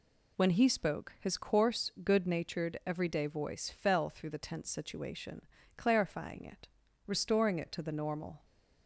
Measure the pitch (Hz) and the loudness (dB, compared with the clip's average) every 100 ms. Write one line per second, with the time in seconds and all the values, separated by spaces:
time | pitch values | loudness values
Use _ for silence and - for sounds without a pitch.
0 | _ _ _ - 185 175 254 - 156 147 | _ _ _ 2 4 6 6 4 0 -2
1 | - - 196 - - 208 226 226 - - | -8 -8 -6 -6 2 4 4 2 -6 -4
2 | 180 196 180 170 170 - 170 165 - 175 | 2 4 4 -2 -2 -2 -4 -4 -6 -2
3 | 180 160 147 156 147 - - - 202 180 | 0 0 -2 -2 -4 -6 -8 -2 2 4
4 | 151 - 156 156 - 160 - - - 156 | 2 -6 -10 -8 -8 -8 -6 -8 -8 -8
5 | 143 - - - - _ - - 240 226 | -8 -8 -10 -12 -18 _ -20 -2 2 4
6 | 190 175 156 - - - - _ _ _ | 2 -4 -10 -12 -14 -18 -20 _ _ _
7 | - 202 - 220 220 175 - - 156 151 | -6 -6 2 2 4 0 -4 -6 -4 -2
8 | 151 151 156 151 _ _ _ _ | -2 -4 -8 -14 _ _ _ _